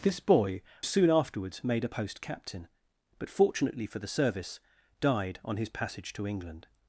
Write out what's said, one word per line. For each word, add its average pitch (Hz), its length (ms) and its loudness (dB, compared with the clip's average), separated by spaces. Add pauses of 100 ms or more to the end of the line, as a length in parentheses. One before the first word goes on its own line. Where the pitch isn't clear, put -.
This 196 180 0
boy 98 420 4 (240)
soon 180 240 4
afterwards 117 540 0
made 120 220 0
a - 40 -6
post - 320 -6
captain; - 500 -12 (500)
but - 100 -8
fortunately 151 560 2
for - 140 -10
the 98 80 -10
service, 104 520 -2 (400)
died 104 460 0
on 107 120 -4
his 107 120 -4
passage - 440 -8
to 101 120 -6
England. 87 420 -8 (220)